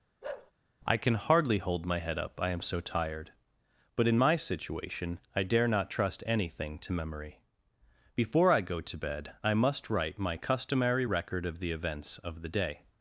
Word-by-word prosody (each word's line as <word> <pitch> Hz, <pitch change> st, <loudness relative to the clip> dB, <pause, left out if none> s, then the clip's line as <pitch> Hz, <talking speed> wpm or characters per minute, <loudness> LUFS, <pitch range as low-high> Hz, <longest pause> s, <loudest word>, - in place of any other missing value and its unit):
I -, -, +4 dB
can 120 Hz, -, +2 dB
hardly 130 Hz, -2 st, +4 dB
hold 90 Hz, -1 st, -3 dB
my 85 Hz, -1 st, +1 dB
head 80 Hz, -1 st, -3 dB
up, -, -, -6 dB
I 90 Hz, -, +1 dB
am 85 Hz, -1 st, -3 dB
so 85 Hz, -1 st, -1 dB
tired. 80 Hz, -3 st, -4 dB, 0.6 s
But 115 Hz, -, +3 dB
in 115 Hz, 0 st, +5 dB
my 130 Hz, +7 st, +6 dB
situation, 85 Hz, -, -4 dB, 0.2 s
I 95 Hz, -, +4 dB
dare 115 Hz, +5 st, +3 dB
not 100 Hz, -4 st, +1 dB
trust 100 Hz, -3 st, -1 dB
anything 85 Hz, -9 st, -2 dB
to -, -, -7 dB
memory. 80 Hz, -3 st, -6 dB, 0.7 s
Before 155 Hz, -, +5 dB
I -, -, +7 dB
go 90 Hz, -3 st, -4 dB
to -, -, -7 dB
bed, 75 Hz, 0 st, -6 dB
I 110 Hz, 0 st, +4 dB
must 130 Hz, +5 st, +2 dB
write 95 Hz, -3 st, -1 dB
my 90 Hz, -4 st, -2 dB
customary 130 Hz, -, +1 dB
record 90 Hz, -5 st, -1 dB
of 85 Hz, -1 st, -5 dB
the 85 Hz, -3 st, -3 dB
events 80 Hz, -2 st, -4 dB
of 80 Hz, -1 st, -10 dB
the 85 Hz, -, -6 dB
day. -, -, -2 dB
90 Hz, 180 wpm, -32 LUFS, 85-115 Hz, 0.7 s, I